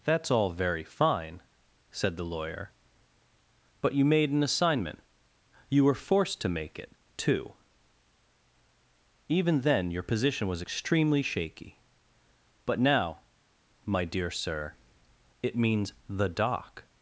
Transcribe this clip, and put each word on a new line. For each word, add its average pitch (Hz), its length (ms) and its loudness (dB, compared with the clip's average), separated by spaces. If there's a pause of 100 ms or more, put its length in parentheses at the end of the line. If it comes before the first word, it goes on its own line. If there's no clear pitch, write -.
'That's 165 280 -2
all 107 200 2
very 85 320 -2
fine,' 90 600 -2 (480)
said 90 260 -2
the 87 80 -6
lawyer; 80 460 -8 (1080)
'but - 120 0
you 139 100 2
made 151 280 4
an 147 100 2
assignment, 143 580 0 (720)
you 139 140 4
were 135 240 2
forced 196 340 2
to 98 80 0
make 80 280 -4
it, - 160 -16 (240)
too; 101 360 0 (1800)
even 165 320 2
then 113 300 2
your 87 120 -4
position 113 440 0
was 87 140 -2
extremely 151 640 0
shaky; - 600 -8 (800)
but 117 140 0
now, 117 400 2 (680)
my 95 180 0
dear 87 260 -2
sir, 76 440 -6 (680)
it - 140 -4
means 110 380 0 (160)
the 98 180 0
dock. 104 560 -4 (180)